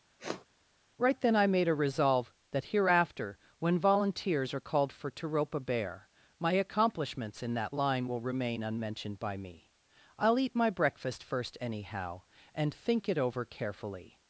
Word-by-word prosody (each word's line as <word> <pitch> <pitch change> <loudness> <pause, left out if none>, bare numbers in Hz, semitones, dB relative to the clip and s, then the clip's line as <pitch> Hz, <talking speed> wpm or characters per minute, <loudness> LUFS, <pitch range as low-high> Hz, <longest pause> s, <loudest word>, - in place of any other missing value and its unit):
Right 255 +2 +3
then 235 -3 +5
I 205 -1 +7
made 185 -3 +4
a 165 - +5
resolve 135 -4 +2 0.2
that 135 -1 -3
hereafter, 175 - +3 0.2
when 170 +2 +2
volunteers 195 -8 +2
are 135 - -5
called 140 -3 +1
for 145 - -7
to 160 +5 -7
rope 150 0 0
a 150 - -1
bear, 115 -9 -3 0.3
my 165 0 +2
accomplishments 180 - 0
in 120 -1 -3
that 115 +2 -3
line 135 -3 +1
will 120 -1 -3
remain 125 -2 -2
unmentioned 110 -2 -5
by 105 -2 -4
me. 90 -4 -14 0.5
I'll 225 +3 +5
eat 260 -1 0
my 230 -1 +4
breakfast 130 - -1
first, 125 -3 -5
anyhow, 100 -6 -6 0.3
and 150 -1 0
think 230 +1 0
it 185 - +1
over 125 -2 0
carefully." 100 -4 -9
135 Hz, 160 wpm, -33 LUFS, 115-180 Hz, 0.5 s, I